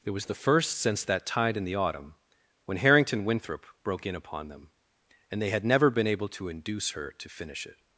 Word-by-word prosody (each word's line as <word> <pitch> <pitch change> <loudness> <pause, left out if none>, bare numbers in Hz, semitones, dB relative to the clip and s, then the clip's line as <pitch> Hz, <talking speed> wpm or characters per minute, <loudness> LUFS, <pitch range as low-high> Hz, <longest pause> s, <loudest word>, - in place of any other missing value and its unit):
It 105 - -5
was 100 +1 -5
the - - -5
first 160 +3 +3
since 110 -4 0
that 95 - -1
tide 115 -2 +1
in 100 - -4
the 90 +2 -4
autumn 75 -6 -3 0.5
when 95 - -5
Harrington 135 -4 +6
Winthrop 115 +1 -3 0.2
broke - - -5
in - - -4
upon 75 0 -10
them, 70 -1 -19 0.6
and 105 +2 -4
they 100 - -1
had 110 0 -1
never 135 +4 +6
been 115 -2 +1
able 105 -1 -1
to 95 -2 -9
induce 90 +6 -4
her - - -9
to - - -14
finish - - -10
it. - - -20
105 Hz, 220 wpm, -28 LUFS, 95-115 Hz, 0.6 s, Harrington